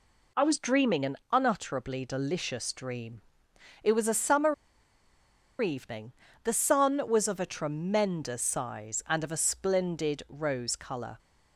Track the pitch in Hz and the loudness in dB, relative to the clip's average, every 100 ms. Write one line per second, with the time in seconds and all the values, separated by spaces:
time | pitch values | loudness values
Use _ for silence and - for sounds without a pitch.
0 | _ _ _ - 302 294 - 269 254 160 | _ _ _ 0 2 2 2 4 4 2
1 | 135 135 _ 254 262 190 - 135 135 131 | 0 -4 _ 2 2 0 -4 -6 -4 -6
2 | 131 135 139 180 - 120 - - 131 123 | -4 -4 -2 -2 -4 -6 -6 -8 -8 -8
3 | 113 117 _ _ _ _ - - 214 220 | -8 -14 _ _ _ _ -20 0 2 4
4 | 220 220 - 285 302 294 _ _ _ _ | 2 0 4 4 4 2 _ _ _ _
5 | _ _ _ _ _ - 202 135 - 110 | _ _ _ _ _ -2 -2 -2 -8 -12
6 | 110 _ - - - 226 - 285 269 277 | -12 _ -20 -8 -4 -2 2 4 4 2
7 | 240 226 208 190 180 - 151 151 175 214 | 2 2 2 -2 -6 -4 -4 -2 0 2
8 | 208 170 139 123 - 156 120 113 107 110 | 2 -2 -6 -4 -2 -2 -4 -8 -6 -8
9 | - 160 156 160 - - 190 190 180 165 | -2 -2 -2 -2 -2 0 0 2 0 -2
10 | 156 143 - 143 156 127 120 - - 127 | -2 -2 -8 -4 -2 -2 -4 -6 -6 -8
11 | 113 113 _ _ _ | -8 -12 _ _ _